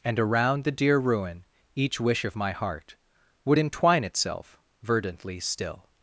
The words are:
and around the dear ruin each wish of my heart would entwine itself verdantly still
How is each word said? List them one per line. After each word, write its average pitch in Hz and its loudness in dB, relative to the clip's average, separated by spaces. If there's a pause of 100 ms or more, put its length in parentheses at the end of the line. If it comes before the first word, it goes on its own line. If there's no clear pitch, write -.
and 117 0
around 117 2
the 151 0
dear 139 2
ruin 101 -2 (320)
each 139 -2
wish 117 2
of 101 -6
my 101 -2
heart 95 -8 (480)
would 147 4
entwine 156 2
itself 87 -6 (240)
verdantly 95 -4
still 85 -8 (140)